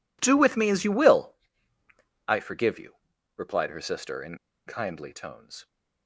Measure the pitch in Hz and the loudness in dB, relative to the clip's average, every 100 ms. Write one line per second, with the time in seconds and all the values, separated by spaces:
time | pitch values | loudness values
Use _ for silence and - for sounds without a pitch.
0 | _ _ - 285 277 226 214 190 208 202 | _ _ 2 6 4 4 0 2 0 4
1 | 294 92 - _ _ _ _ _ _ _ | 6 6 2 _ _ _ _ _ _ _
2 | _ _ - 104 - 98 113 87 - _ | _ _ -2 -2 -2 0 0 0 -18 _
3 | _ _ _ - - 92 76 80 - 90 | _ _ _ -12 -4 -2 -2 -6 -8 -8
4 | - 67 73 85 _ _ - - 104 78 | -8 -10 -10 -16 _ _ -16 -8 -8 -8
5 | 71 - 78 58 57 - - _ _ _ | -14 -14 -16 -16 _ -20 -20 _ _ _